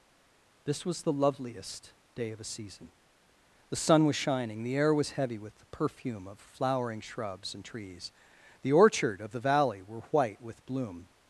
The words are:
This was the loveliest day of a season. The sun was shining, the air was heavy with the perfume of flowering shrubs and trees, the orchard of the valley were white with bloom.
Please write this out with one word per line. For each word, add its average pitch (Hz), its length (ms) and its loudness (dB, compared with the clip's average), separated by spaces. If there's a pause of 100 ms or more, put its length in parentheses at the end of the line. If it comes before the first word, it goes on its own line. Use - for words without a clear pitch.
(640)
This 147 220 -4
was 175 160 -4
the 165 100 0
loveliest 139 800 -2 (220)
day 113 160 -4
of 110 100 -12
a 110 40 -10
season. - 480 -12 (760)
The - 80 -4
sun 156 300 8
was 143 100 2
shining, 120 460 -2
the 123 140 -2
air 151 180 4
was 147 160 0
heavy 120 280 -4
with 107 180 -14
the - 100 -20
perfume - 600 -6
of 101 140 -16
flowering 123 600 -2
shrubs 98 540 -8
and 101 100 -14
trees, 95 460 -12 (520)
the 131 100 2
orchard 151 480 6
of 107 120 -10
the 127 80 -6
valley 135 420 2
were 107 180 -12 (100)
white 120 300 2
with 113 260 -14
bloom. 104 440 -8 (180)